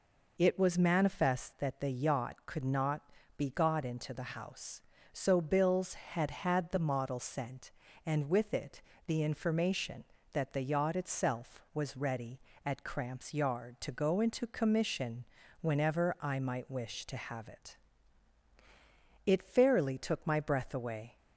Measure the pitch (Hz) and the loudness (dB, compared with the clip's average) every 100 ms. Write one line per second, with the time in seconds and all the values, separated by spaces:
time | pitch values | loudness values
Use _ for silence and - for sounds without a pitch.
0 | _ _ _ - 180 - 185 175 180 180 | _ _ _ 2 2 4 0 4 4 4
1 | 196 - 143 131 - - 139 - 139 127 | 2 2 2 2 -6 -6 -6 -2 -4 0
2 | 151 139 120 - - 156 131 135 135 151 | 2 2 0 -8 -8 -4 0 0 0 -2
3 | _ - - - 143 - 160 160 131 120 | _ -20 -20 -6 -4 2 2 2 -4 -8
4 | - 123 127 113 107 - - - _ _ | -8 -8 -8 -10 -12 -14 -16 -16 _ _
5 | - - - 180 156 190 185 185 185 - | -20 -2 4 4 4 4 4 2 0 -10
6 | - 180 151 - 180 180 175 190 156 139 | -8 -4 -2 -2 2 2 2 0 2 0
7 | 131 123 - - 120 131 - - - - | -2 -6 -6 -8 -8 -10 -16 -20 -20 -10
8 | - 151 143 190 214 139 139 - - - | 0 0 2 2 2 -4 -4 -16 -20 -16
9 | - 160 151 151 175 160 180 190 - - | -2 0 0 0 0 2 2 0 -4 -10
10 | - - _ 151 131 139 131 147 151 180 | -16 -20 _ -4 -2 -4 0 0 0 -2
11 | - - 160 120 117 - - 151 143 127 | -4 -2 0 -2 -8 -20 -8 -4 -4 -2
12 | 139 127 117 131 - - 143 139 - - | -2 -2 -6 -14 -20 -10 -6 -6 -6 -6
13 | 123 127 - 147 139 120 123 123 - 127 | -6 -8 -6 0 0 0 -6 -10 -10 0
14 | 151 185 226 - 233 - 220 220 214 - | 2 2 2 0 -6 0 2 4 2 -2
15 | 123 117 - - - - 160 147 156 156 | -6 -6 -12 -20 -20 -2 2 4 2 2
16 | 175 - 147 135 131 127 - 131 113 - | 0 0 -2 -2 -2 -4 -4 -6 -6 -10
17 | - 113 - 117 110 117 - - _ _ | -8 -10 -8 -10 -12 -16 -20 -20 _ _
18 | _ _ _ _ _ - - - - - | _ _ _ _ _ -20 -20 -20 -20 -20
19 | _ - - 190 - - 262 240 135 131 | _ -4 2 2 4 6 8 6 2 -4
20 | - - - 151 147 139 123 135 120 110 | -2 -2 2 0 2 -2 -2 -6 -6 -8
21 | 113 - _ | -12 -20 _